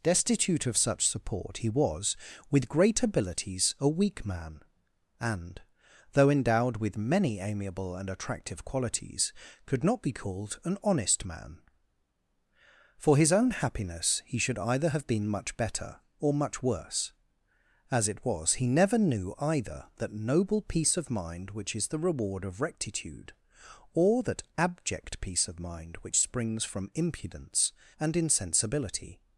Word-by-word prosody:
Destitute 180 - +4
of 120 -4 -2
such - - +4
support, - - -2
he 115 - -2
was, 105 -5 +1 0.3
with 140 -4 +3
great 200 - +4
abilities, 95 - +1
a 140 - +2
weak 175 - 0
man, 80 -6 -9 0.6
and, 90 -6 -5 0.5
though 140 0 +7
endowed 120 -3 +3
with 110 0 -4
many 130 - +1
amiable 95 -2 -6
and 95 +1 -8
attractive 95 - -8
qualities, 130 -5 -1 0.4
could 135 - -2
not 225 +8 +2
be 145 - -2
called 100 -2 -8
an 185 +4 -3
honest 155 - +3
man. - - -13 1.4
For 150 - +5
his 160 +3 +7
own 225 +7 +5
happiness, 100 - 0
he 120 - -5
should 125 0 +1
either 125 +10 +1
have 155 -3 -2
been 110 -4 -1
much 100 -3 -4
better - - -4 0.2
or 145 -1 +2
much 145 -3 -2
worse. 115 -12 -2 0.8
As 115 -3 +4
it 105 - -7
was, 80 +2 +2
he 130 - -1
never 185 - +5
knew 115 - +1
either 145 -1 -3
that - - -6
noble 170 - +1
peace 165 -4 +3
of 165 -8 -5
mind 90 -3 -6
which 105 +1 -6
is 105 - 0
the 155 - -4
reward 110 - -2
of 95 -2 -9
rectitude, - - -6 0.6
or 205 +9 +4
that - - -4
abject 155 - -2
peace 95 -4 +1
of 90 -1 -14
mind 85 0 -11
which 95 - +2
springs 115 -2 +1
from 100 -3 -6
impudence 160 - 0 0.3
and 155 +2 -1
insensibility. 120 - +1
120 Hz, 145 wpm, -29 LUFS, 100-160 Hz, 1.4 s, though